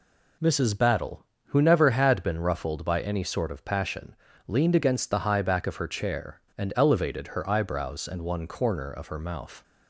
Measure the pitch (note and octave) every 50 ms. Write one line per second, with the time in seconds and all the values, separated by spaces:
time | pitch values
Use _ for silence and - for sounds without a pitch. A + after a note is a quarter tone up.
0 | _ _ _ _ _ _ _ _ D#3+ D#3+ D3 - C3+ A2 G2+ - A#2+ A#2+ A2+ -
1 | D2+ - - - _ _ _ _ _ _ - C#3+ D3 D#3+ E3+ D3+ D#3 C3+ A2+ B2
2 | C#3 C#3 B2+ F#2 F2 F#2 D#2+ E2 E2+ F2 E2+ - - E2 D#2 D#2 D#2+ E2+ E2+ E2+
3 | - F#2+ G#2 G2+ F2 - - F#2+ E2 D#2 D2 D2+ _ - G2+ G2 F#2+ - - -
4 | - - - _ _ _ - - _ - F#2 B2+ D#3+ F3 E3+ E3 C#3 C3 B2+ A#2
5 | - - - G2+ - G#2 G#2 G2+ G2 G2 F#2 F2 - F#2+ - - E2+ D#2+ - -
6 | - G2 D#2+ C#2+ - - - _ _ _ _ - G2 G2 - - C#3 D3+ B2+ F2+
7 | E2+ C#2+ C2+ C#2+ C#2+ - - F#2 - F#2+ G#2 G#2+ G#2 - C#2 C#2+ C#2+ B1+ D2 D2
8 | - - F2+ F2+ E2 E2+ F2 E2+ E2 - - - B2+ A#2 G2 D2+ C2+ C#2 - -
9 | E2 - - D#2 D#2 E2+ E2+ C#2+ - - - - _ _ _ _ _